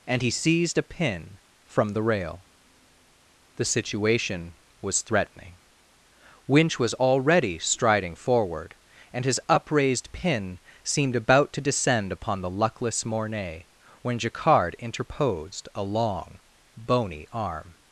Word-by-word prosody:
and 125 +1 0
he 120 -2 +1
seized 165 +5 +2
a 155 - +3
pin 100 - -5 0.3
from - - +1
the 110 +1 -2
rail. 95 -5 -2 1.1
The - - -2
situation 105 -5 0 0.3
was - - +1
threatening. 85 - -3 0.9
Winch 155 +4 +5
was 115 -3 +1
already 130 - +3
striding 100 -4 +2
forward, 115 -4 -1 0.4
and 125 +2 -5
his 130 -3 +2
upraised 135 -6 +2
pin 100 - -3 0.2
seemed 135 -4 +1
about 130 +5 +5
to 150 - -5
descend 120 -8 +1
upon 100 0 -5
the 90 0 -6
luckless 110 +4 -1
Mornay 110 -7 -5 0.4
when 120 -1 -3
Jacquard 115 0 +3
interposed 115 -1 -5
a 105 - -5
long, 105 -2 -3 0.4
bony 115 -10 -2
arm. 85 +2 -7
115 Hz, 120 wpm, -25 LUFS, 95-130 Hz, 1.1 s, Winch